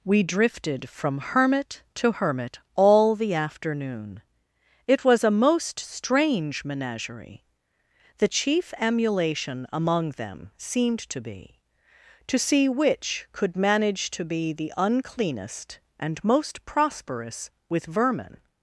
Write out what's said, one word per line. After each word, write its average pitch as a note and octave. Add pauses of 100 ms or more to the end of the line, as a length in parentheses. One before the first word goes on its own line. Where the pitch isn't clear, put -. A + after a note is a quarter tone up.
We G#3
drifted E3
from C#3
hermit C4 (120)
to A#3
hermit C3 (180)
all G#3+
the G#3
afternoon. C#3 (680)
It A3
was A#3+
a G#3+
most C4+
strange B3
menagerie. A#2+ (760)
The G3+
chief -
emulation F#3+
among E3
them G2
seemed A#3+
to C3
be, G#2+ (680)
to B3+
see C#4
which -
could F3+
manage G3+
to -
be D#3+
the D#3
uncleanest F#3 (180)
and D#3
most B3+
prosperous - (180)
with E3
vermin. G3+ (260)